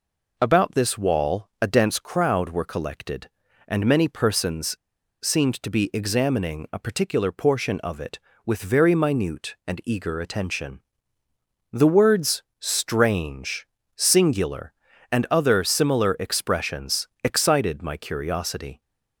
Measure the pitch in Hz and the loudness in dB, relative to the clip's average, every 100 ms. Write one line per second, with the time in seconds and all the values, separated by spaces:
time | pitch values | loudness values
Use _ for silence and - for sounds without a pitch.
0 | _ _ _ _ 120 170 - 143 120 - | _ _ _ _ 2 4 2 0 0 0
1 | 95 78 73 98 - _ 107 120 107 - | 0 2 0 -2 -6 _ 2 4 4 0
2 | - 175 165 98 82 85 80 92 76 73 | -4 0 2 0 0 -4 -4 -4 -6 -8
3 | - 67 - _ _ _ _ 104 107 147 | -10 -10 -12 _ _ _ _ 0 2 4
4 | 165 - 113 - 90 80 78 - _ _ | 2 2 0 0 -4 -4 -8 -10 _ _
5 | _ _ - 160 139 117 - 107 101 110 | _ _ -4 0 0 -2 -4 0 0 -2
6 | 104 113 139 123 85 78 78 101 - - | -2 0 0 0 -2 -6 -10 -8 -8 -4
7 | 196 131 98 - 147 131 - 95 - 73 | -2 0 -2 0 0 0 -2 -4 -6 -8
8 | 73 - _ _ - 110 92 131 165 170 | -12 -12 _ _ -4 -4 0 4 4 4
9 | 151 139 90 76 - - - 90 - 107 | 2 0 -2 -4 -12 -12 -8 -8 -4 -6
10 | 87 80 85 107 92 - 73 67 _ _ | -4 -6 -6 -6 -4 -6 -8 -14 _ _
11 | _ _ _ _ _ _ _ 120 151 180 | _ _ _ _ _ _ _ 4 6 6
12 | 214 214 143 - _ _ - - - 113 | 6 4 0 -6 _ _ -6 -6 -2 4
13 | 117 98 76 67 64 - - _ _ - | 4 4 -2 -8 -10 -10 -12 _ _ -4
14 | - 185 175 98 78 69 - _ _ _ | 4 4 4 2 -2 -4 -14 _ _ _
15 | _ 123 123 160 139 104 87 - 147 131 | _ -2 2 2 4 4 2 0 2 2
16 | 104 - 95 - - 87 - 73 67 - | 2 0 -4 -4 -2 -2 -2 -8 -6 -6
17 | - _ 123 - - 151 101 73 80 76 | -6 _ -2 0 2 2 0 -4 -8 -10
18 | - 76 76 87 85 76 71 67 _ _ | -8 -6 -4 -4 -4 -8 -12 -14 _ _
19 | _ _ | _ _